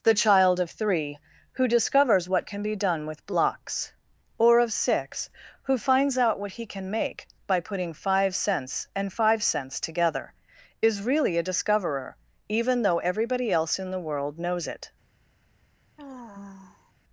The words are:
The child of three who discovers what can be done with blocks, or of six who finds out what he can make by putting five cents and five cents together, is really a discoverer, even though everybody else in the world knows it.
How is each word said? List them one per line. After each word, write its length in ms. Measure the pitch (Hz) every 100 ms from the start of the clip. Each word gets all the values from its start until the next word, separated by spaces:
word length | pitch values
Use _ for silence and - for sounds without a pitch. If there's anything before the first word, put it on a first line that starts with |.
The 200 | 226 220
child 360 | 220 196 185 180
of 120 | 175
three 500 | - 214 175 147 147 _ _ _
who 160 | - 254
discovers 640 | 233 - 277 277 196 170
what 180 | 185 -
can 160 | 202
be 140 | 208 208
done 280 | 196 160
with 220 | 151 151 -
blocks, 640 | 170 147 - - - - _ _ _ _ _
or 220 | 233 233
of 120 | 233
six 580 | - - 180 139 - - - - -
who 140 | - 262
finds 400 | - 262 285 254
out 220 | 240 196
what 140 | 202
he 120 | - 220
can 220 | 196 190
make 380 | 220 160 - - _ -
by 120 | 185
putting 340 | - 196 175
five 400 | 156 196 190 196
cents 540 | 185 - 165 127 - -
and 160 | 196 202
five 340 | - 220 220
cents 380 | - 151 131 -
together, 540 | - 160 170 135 127 _ _ _ _ _
is 180 | 226 202
really 380 | 208 294 247 170
a 100 | 170
discoverer, 680 | 180 - 214 180 139 127 - _ _ _
even 360 | 220 233 247
though 160 | 208 170
everybody 520 | 175 185 226 254 240
else 280 | 170 160 -
in 100 | 185
the 160 | 185
world 320 | 160 147 143 156
knows 300 | 175 180 147
it. 240 | - - _ _ _ _ _ _ _ _ _ _ - 285 254 233 202 202 190 190 185 _ _ _